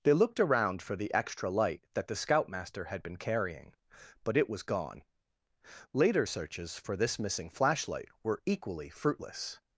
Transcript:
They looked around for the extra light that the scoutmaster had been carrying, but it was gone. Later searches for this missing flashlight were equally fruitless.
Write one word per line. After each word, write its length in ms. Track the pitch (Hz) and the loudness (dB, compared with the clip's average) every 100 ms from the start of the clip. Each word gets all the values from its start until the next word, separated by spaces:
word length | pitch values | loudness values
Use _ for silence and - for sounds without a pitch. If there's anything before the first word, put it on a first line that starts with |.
They 100 | 147 | 6
looked 260 | 151 233 - | 6 4 4
around 420 | 180 123 104 95 | 4 4 2 -2
for 140 | - | -4
the 180 | 98 104 | -4 0
extra 380 | 107 - - 98 | 0 0 -6 -2
light 340 | 98 104 73 _ | 2 2 0 _
that 140 | - - | -6 -4
the 80 | |
scoutmaster 720 | 101 - 151 - 92 90 101 | -6 2 2 2 -6 -8 -8
had 180 | 87 95 | -6 -6
been 140 | 87 90 | -8 -8
carrying, 580 | - 113 92 73 - _ _ - - _ | -2 0 -2 -6 -14 _ _ -20 -20 _
but 120 | - | 0
it 140 | 113 - | 2 2
was 140 | 101 | -2
gone. 400 | - 98 76 53 _ _ _ _ _ _ - - - | -2 -2 -2 -10 _ _ _ _ _ _ -20 -20 -4
Later 320 | 131 185 185 | 2 4 4
searches 560 | 107 - 78 - 85 - | 0 -2 -6 -8 -10 -10
for 160 | - | -6
this 240 | 95 113 - | 0 0 0
missing 300 | 104 - 85 | -4 -4 -6
flashlight 580 | - 135 156 - 73 - _ | 2 2 2 -2 -6 -8 _
were 180 | 110 104 - | -4 -2 0
equally 420 | 202 107 - 143 | -2 -2 -6 -8
fruitless. 720 | - 147 - - - - - _ | -2 -2 0 -8 -8 -10 -12 _